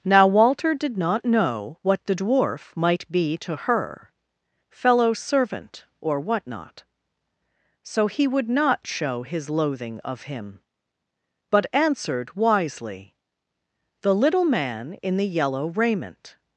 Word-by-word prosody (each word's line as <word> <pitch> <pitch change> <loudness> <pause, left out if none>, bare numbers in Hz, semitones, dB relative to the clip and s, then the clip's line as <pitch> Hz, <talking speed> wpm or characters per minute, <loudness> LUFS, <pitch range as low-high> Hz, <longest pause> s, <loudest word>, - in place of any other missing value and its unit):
Now 195 0 +8
Walter 235 - +5
did 280 -6 -4
not 180 +5 0
know 160 - 0
what 195 0 +1
the 195 - +1
dwarf 205 +6 -1
might 170 0 0
be 165 -3 0
to 165 -1 -6
her, 240 - -3 0.6
fellow 245 -2 +4
servant 255 +2 -3
or 150 -3 -2
what 220 +6 -3
not, - - -13 1.0
so 215 -1 0
he 280 +6 0
would 265 -2 -1
not 265 +1 +1
show 125 -6 -4
his 150 +2 -7
loathing 135 -8 -3
of 130 -3 -8
him; 105 -9 -11 0.9
but 205 0 +4
answered 270 - 0
wisely: 145 - -1 0.9
"The 195 -1 +3
little 310 - +3
man 140 - -2
in 185 0 -2
the 200 +1 +1
yellow 150 -6 -1
raiment." 220 +5 -3
190 Hz, 130 wpm, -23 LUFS, 145-235 Hz, 1.0 s, Now